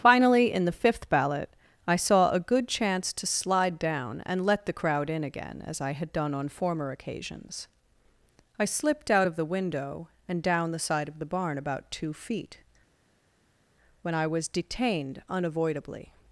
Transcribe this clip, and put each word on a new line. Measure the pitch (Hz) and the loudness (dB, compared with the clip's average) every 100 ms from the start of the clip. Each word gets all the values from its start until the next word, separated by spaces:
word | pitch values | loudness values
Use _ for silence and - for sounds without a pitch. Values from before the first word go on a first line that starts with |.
Finally, | 247 247 254 247 240 | 8 8 6 6 4
in | 185 | 2
the | 175 | 0
fifth | - 233 226 - | 4 2 2 0
ballot, | 147 139 143 - _ _ _ | 0 2 -2 -6 _ _ _
I | - | 0
saw | 175 - 196 180 | 0 4 6 6
a | 185 | 4
good | 170 254 247 | 2 0 2
chance | - 208 185 - | -2 0 0 -4
to | - - | -6 -4
slide | - 185 190 185 165 | -2 2 2 2 0
down | 160 151 123 117 | -2 -2 -4 -8
and | - 185 185 | -4 0 2
let | 202 | 2
the | - | 0
crowd | - 165 147 147 | -2 0 0 0
in | 160 | -4
again | 143 - - - | -4 -8 -12 -12
as | - 156 | -10 -6
I | 139 | -6
had | 143 160 | -4 -6
done | 160 147 | -4 -2
on | 139 143 | -2 -6
former | - 180 165 139 | -4 -4 -2 -6
occasions. | 135 - - - - - - - _ _ _ _ _ _ _ _ - | -8 -10 -10 -10 -14 -14 -14 -14 _ _ _ _ _ _ _ _ -4
I | |
slipped | 208 - 302 294 - | -2 0 0 0 2
out | 202 | 4
of | 185 | 4
the | 165 | 0
window | 156 190 185 151 139 156 165 _ - | -2 -2 -2 -4 -6 -10 -14 _ -6
and | 175 | -2
down | 180 170 165 | 2 0 0
the | 165 | -4
side | - 156 151 | -2 -2 -2
of | 156 | -8
the | |
barn | 151 180 180 139 | -6 -4 -2 -4
about | 147 135 - | -4 -6 -8
two | - 156 | -8 -6
feet, | 151 - 220 - - _ _ _ _ _ _ _ _ _ _ _ _ _ _ | -8 -6 -6 -6 -16 _ _ _ _ _ _ _ _ _ _ _ _ _ _
when | 175 | -4
I | 165 156 | 0 2
was | 165 160 | 0 0
detained | 180 - - 247 175 135 131 - | -4 -4 -2 0 0 -4 -10 -6
unavoidably. | 185 175 156 160 156 - - - _ _ | -2 -2 0 0 -2 -8 -14 -14 _ _